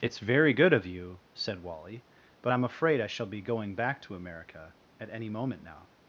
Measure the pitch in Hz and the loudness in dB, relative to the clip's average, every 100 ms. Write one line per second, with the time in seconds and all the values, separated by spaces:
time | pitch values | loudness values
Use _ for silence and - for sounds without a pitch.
0 | 120 - 104 131 156 123 180 131 90 90 | -2 -2 2 6 6 6 6 6 2 -10
1 | 90 90 _ - - 95 87 80 87 117 | -10 -14 _ -8 -6 -6 -8 -10 -10 -14
2 | _ _ - _ 127 123 123 - 165 143 | _ _ -20 _ 2 4 2 2 2 4
3 | 104 - 107 104 98 117 104 98 123 143 | 0 -4 -6 -6 -2 -2 -2 -2 -2 -4
4 | - 95 90 82 82 85 80 - _ _ | -10 -12 -10 -12 -16 -18 -18 -20 _ _
5 | 110 113 113 110 131 92 82 73 - _ | -12 -8 -8 -4 -4 -6 -14 -18 -20 _